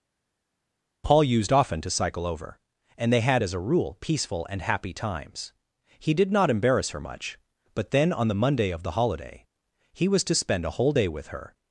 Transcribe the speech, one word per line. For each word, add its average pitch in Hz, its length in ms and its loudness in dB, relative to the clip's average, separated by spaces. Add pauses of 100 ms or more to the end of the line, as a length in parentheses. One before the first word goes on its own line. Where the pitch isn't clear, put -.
(1040)
Paul 151 180 6
used 120 300 2
often 135 280 2
to 90 100 -6
cycle 87 340 -2
over, 80 320 -6 (400)
and 117 160 2
they 120 80 4
had 123 220 2
as 90 100 -2
a 92 80 -4
rule 104 400 -2
peaceful 110 480 -4
and 98 140 -8
happy 98 320 -4
times. - 580 -8 (480)
He 156 140 0
did 190 180 2
not 190 180 4
embarrass 117 400 2
her 73 100 -10
much; - 380 -12 (360)
but 110 160 -4
then 160 240 2
on 113 140 0
the 101 120 0
Monday 120 300 2
of 85 140 -6
the 92 80 -4
holiday 80 520 -4 (480)
he 170 160 -2
was 196 160 2
to 170 100 0
spend 95 300 -2
a 80 160 -4
whole 143 140 2
day 117 160 2
with 76 260 -8
her. 69 200 -14 (160)